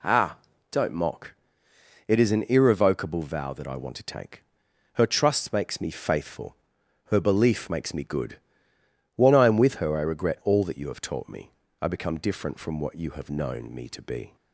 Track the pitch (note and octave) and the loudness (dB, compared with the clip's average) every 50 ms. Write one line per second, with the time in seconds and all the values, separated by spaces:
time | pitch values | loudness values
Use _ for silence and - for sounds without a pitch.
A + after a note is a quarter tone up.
0 | - F2 A2+ A#2+ G2+ D#2 - _ _ _ _ _ _ _ - C#3 A#2+ - - E2+ | 2 4 4 4 4 2 -4 _ _ _ _ _ _ _ -2 -2 -2 0 -2 -2
1 | E2+ E2 - - - - _ _ _ _ _ _ _ _ _ _ _ _ _ _ | -2 -2 -2 -6 -18 -20 _ _ _ _ _ _ _ _ _ _ _ _ _ _
2 | _ - A2 A2+ A#2+ G2+ G#2+ A2 G#2 - B2 C3 C3+ B2 G#2+ F2+ G#2 F#2+ F#2+ - | _ 2 4 4 4 4 4 0 0 2 4 6 6 6 6 6 4 4 4 2
3 | - D#2+ D#2 E2+ D#2 C#2 - D#2 C#2 C2+ C#2 D2 C#2 C2 C2 B1+ B1+ B1+ - - | -4 -6 -4 -6 -4 -4 -6 -6 -6 -6 -8 -8 -8 -8 -8 -8 -8 -10 -12 -10
4 | - - - - G1+ - - - _ _ _ _ _ _ _ _ _ _ _ - | -14 -12 -12 -12 -12 -14 -18 -20 _ _ _ _ _ _ _ _ _ _ _ 2
5 | A#2 - - - - D3 C#3 - - - - G#2 F#2+ - - - F#2+ E2 - - | 2 2 2 2 2 2 2 0 -4 -2 -4 -4 -4 -4 -6 -6 -6 -8 -8 -6
6 | - - E2 D#2 C#2 - - - - - _ _ _ _ _ _ _ _ _ _ | 0 0 0 0 0 -6 -12 -12 -12 -12 _ _ _ _ _ _ _ _ _ _
7 | _ _ - G2+ D#2+ G#2 G2 G2+ A#2 B2 G#2 - - - E2+ D2 C2+ - - D#2 | _ _ 0 2 4 2 4 4 4 4 2 0 -4 -6 -6 -6 -4 -6 -6 -6
8 | C2+ _ - C#2 A#1+ A1 - _ _ _ _ _ _ _ _ _ _ _ _ _ | -6 _ -4 -4 -4 -6 -10 _ _ _ _ _ _ _ _ _ _ _ _ _
9 | _ _ _ - B2 C3 C#3+ C3+ B2+ A#2 A2 G#2 B2 C3+ - - F2+ D#2 D#2 D2+ | _ _ _ 4 6 8 8 8 8 6 6 6 4 4 2 0 -2 -2 -2 -2
10 | D2+ D#2+ D#2+ D2+ F2+ E2+ D#2 _ _ G2+ G2+ G2+ G2 F2 D2 C2+ C#2+ C#2 B1 - | -2 -2 -4 -2 -2 -2 -2 _ _ 2 2 2 2 -2 -4 -8 -8 -8 -8 -10
11 | - - D2 B1+ - - G1+ G1+ - _ _ _ _ _ _ _ D#2+ F2 F2 - | -8 -8 -8 -8 -8 -10 -14 -14 -16 _ _ _ _ _ _ _ -6 -4 -4 -4
12 | - E2 E2 D#2 - G#2 F#2+ - - D2 - - - - D#2+ D2+ D2 C#2+ - D#2+ | -4 -6 -6 -4 -4 -4 -6 -4 -8 -8 -8 -8 -8 -8 -6 -6 -6 -6 -6 -8
13 | E2 D2 - D2 C#2+ - D2 D2 D2 B1+ B1 A#1 A#1 A#1 A#1+ B1 A#1+ A#1 - - | -10 -8 -8 -10 -10 -8 -6 -4 -4 -4 -6 -8 -10 -12 -12 -12 -12 -12 -14 -16
14 | A#1+ - B1 A#1 G#1 - _ _ _ _ | -10 -10 -8 -8 -10 -14 _ _ _ _